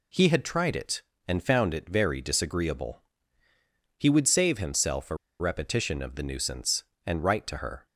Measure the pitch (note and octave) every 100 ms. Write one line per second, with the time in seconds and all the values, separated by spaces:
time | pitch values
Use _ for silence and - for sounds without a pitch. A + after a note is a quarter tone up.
0 | _ - F3+ D3+ - E3+ E3+ - - -
1 | _ _ - F2+ - B2+ G2+ D#2 - G#2
2 | G2 C2+ C2+ D2 E2 F2 E2 C2 A#1+ -
3 | _ _ _ _ _ _ _ _ _ _
4 | C#3+ D3+ C#3 - F3+ A#2 D#2+ C#2 D#2+ C#2
5 | - D#2 _ _ F2 D#2+ D#2 A#2+ - D2
6 | C2 B1+ C#2+ C2 - B1 - - _ _
7 | - E2 F2 G#2+ - - A#1 - _